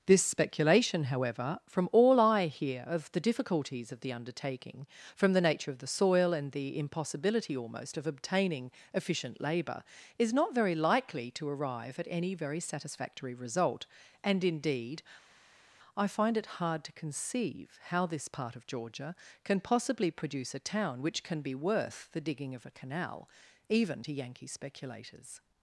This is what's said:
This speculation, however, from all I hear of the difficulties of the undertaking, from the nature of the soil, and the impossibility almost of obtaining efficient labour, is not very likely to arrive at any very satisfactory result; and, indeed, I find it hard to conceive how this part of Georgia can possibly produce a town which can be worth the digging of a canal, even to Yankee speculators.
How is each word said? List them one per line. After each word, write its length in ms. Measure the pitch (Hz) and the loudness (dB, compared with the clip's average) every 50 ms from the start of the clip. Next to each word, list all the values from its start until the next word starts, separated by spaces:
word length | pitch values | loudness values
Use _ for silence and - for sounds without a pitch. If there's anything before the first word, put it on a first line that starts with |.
| _ | _
This 160 | - 190 185 - | 8 8 8 8
speculation, 800 | - - - 151 - - - 151 151 175 233 240 - - 170 147 | 2 2 0 0 0 2 2 6 8 8 8 6 4 0 0 0
however, 540 | 123 143 127 131 120 113 - 120 139 175 - _ | 0 0 0 0 -2 -2 -2 -4 -4 -4 -6 _
from 200 | _ - 190 180 - | _ 0 0 0 6
all 280 | - 220 240 254 262 247 | 8 8 10 10 8 8
I 280 | 220 220 220 208 180 | 6 6 6 4 0
hear 360 | 156 - - 156 139 127 127 123 | 0 -2 -2 -2 -2 -2 -4 -4
of 240 | - 170 165 151 - | -4 -4 -4 -4 -4
the 80 | - 185 | -4 0
difficulties 720 | 151 233 233 - 247 - 190 156 135 - 135 123 117 - | 0 2 0 0 -2 0 0 0 0 -2 -6 -8 -8 -8
of 80 | - 117 | -12 -8
the 120 | - 135 | -6 -6
undertaking, 760 | 123 120 117 120 120 - - 139 131 127 - - - 127 143 _ - - - - - | -6 -6 -8 -10 -10 -6 -6 -6 -6 -6 -10 -16 -14 -14 -16 _ -18 -20 -20 -20 0
from 180 | - 202 190 185 | 4 4 6 6
the 80 | 185 | 6
nature 280 | 175 165 147 - - 156 | 6 6 4 4 -2 -8
of 80 | 135 | -8
the 80 | 123 - | -8 -8
soil, 480 | - - - 202 190 180 180 180 175 170 | -8 2 4 6 6 8 6 6 4 2
and 200 | 151 143 139 - | 0 -2 -4 -4
the 240 | 143 139 139 - | -4 -4 -2 -2
impossibility 800 | - 147 143 - 165 147 - - 147 139 196 220 226 - - 147 | -4 -4 -2 -4 -4 -4 -4 -6 -2 0 0 0 0 -2 -2 -4
almost 420 | 127 117 113 117 120 120 - - | -4 -4 -6 -8 -10 -10 -8 -8
of 100 | 160 139 | -4 -4
obtaining 640 | 160 147 131 - - 185 190 196 185 160 131 123 127 _ - - - - | -4 -6 -6 -6 0 2 2 2 2 0 -4 -6 -12 _ -18 -20 -4 -4
efficient 440 | 190 - - 175 - - 123 - - | -4 -2 0 -2 -2 -4 -8 -8 -6
labour, 440 | - 143 165 175 156 - - - - - - - - - _ | -4 -2 -2 -2 -2 -4 -8 -8 -12 -18 -20 -20 -20 -20 _
is 160 | - 240 220 233 | 0 0 2 4
not 220 | 277 330 453 262 | 2 2 4 2
very 180 | 240 220 190 170 | 2 2 2 2
likely 560 | 156 156 160 202 254 254 - - 143 117 123 | 2 4 4 4 4 2 -2 -8 -6 -6 -6
to 160 | _ - 156 | _ -6 -4
arrive 520 | 143 143 139 147 135 123 117 113 127 135 - | -4 -2 -2 -2 -2 -2 -4 -6 -8 -8 -8
at 80 | 170 - | -6 -4
any 240 | 175 170 175 185 196 | -2 -2 -2 -2 -4
very 260 | 160 165 143 147 170 | -4 -4 -4 -4 -6
satisfactory 760 | 170 - - 143 - 147 - - 127 - _ - 139 127 123 | -6 -6 -8 -8 -8 -10 -8 -8 -8 -8 _ -10 -10 -10 -8
result; 500 | 120 123 120 113 180 175 139 - - - _ - - - - - _ - | -8 -8 -4 0 2 2 2 0 -4 -12 _ -18 -20 -20 -20 -20 _ -2
and, 200 | 202 196 185 180 | 0 0 2 2
indeed, 600 | 185 165 151 143 160 139 123 117 120 151 165 _ - - - - _ _ _ _ _ - _ - - - - - - _ | 0 0 0 0 0 -2 0 -4 -6 -10 -10 _ -20 -20 -20 -20 _ _ _ _ _ -20 _ -20 -20 -20 -20 -20 -8 _
I 100 | - 202 | 0 0
find 320 | 196 - - 214 226 233 220 | 0 2 2 2 2 2 0
it 240 | 202 - - - | -2 -4 -6 -2
hard 220 | 175 165 160 156 - | -2 0 0 -2 -6
to 80 | - | -12
conceive 880 | - - 165 151 143 - - - - 247 226 151 - - 82 _ - - - | -14 -8 -8 -8 -6 -6 -6 -4 -2 -2 -2 -2 -4 -8 -14 _ -20 -20 -8
how 200 | - 180 175 185 | -2 0 0 0
this 220 | 170 165 143 - - | 0 -2 -6 -6 -8
part 260 | - - 131 117 113 | -8 -6 -6 -8 -8
of 140 | 120 - - | -12 -12 -8
Georgia 480 | - 120 113 113 - - 135 156 175 - - - - _ | -6 -6 -6 -8 -10 -10 -10 -10 -10 -14 -18 -20 -20 _
can 180 | _ - 202 190 | _ 0 0 0
possibly 520 | - - 240 240 - - 254 - 214 170 | 4 4 2 4 4 0 0 2 0 0
produce 420 | - - - 143 143 135 127 - - | 0 -2 -6 -4 -4 -4 -6 -6 -8
a 60 | 135 | -8
town 420 | _ - - 214 208 160 123 123 | _ -4 -2 -2 -2 -2 -4 -2
which 220 | 135 165 - - - | -4 -4 -4 -4 -6
can 180 | - 170 151 | -4 -6 -4
be 140 | 139 139 131 | -4 -6 -6
worth 520 | 135 147 190 220 190 120 107 - - - _ | -2 -2 0 0 0 0 -2 -8 -14 -18 _
the 80 | - 165 | -10 -6
digging 340 | 147 160 139 - 143 131 131 | -4 -4 -4 -4 -6 -8 -8
of 120 | 120 - | -10 -14
a 100 | 131 _ | -16 _
canal, 520 | - - 131 139 170 170 113 - - - _ _ - - - _ _ _ _ | -14 -10 -8 -6 -6 -6 -6 -8 -12 -16 _ _ -20 -20 -20 _ _ _ _
even 360 | 214 226 233 175 - - | 2 2 2 2 -2 -6
to 100 | 113 - | -6 -8
Yankee 360 | 147 135 127 123 127 - 135 | -6 -6 -6 -8 -10 -14 -14
speculators. 920 | 131 - - - 139 - - - 131 117 107 104 - - - - - - - _ _ _ _ | -14 -12 -12 -12 -14 -12 -12 -12 -12 -12 -12 -16 -18 -18 -20 -18 -18 -20 -20 _ _ _ _